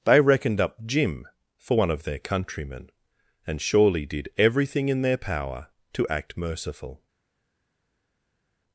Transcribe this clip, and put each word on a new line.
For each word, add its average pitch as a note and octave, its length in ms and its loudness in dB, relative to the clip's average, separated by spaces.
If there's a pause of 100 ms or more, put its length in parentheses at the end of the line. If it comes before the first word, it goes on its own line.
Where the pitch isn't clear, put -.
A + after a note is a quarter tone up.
They B2 160 6
reckoned C3+ 400 4
up F#2+ 260 -2
Jim A2+ 420 -2 (300)
for - 200 0
one G2 160 4
of D2+ 140 -2
their D2 160 -6
countrymen, C#2 720 -6 (540)
and D#2 160 -6
surely F#2+ 460 4
did C#2+ 300 -8
everything C#3 500 0
in C3+ 140 0
their B2+ 160 0
power C#2 540 -8 (240)
to - 160 -2
act D#2 260 -6
merciful. D#2 680 -8 (1700)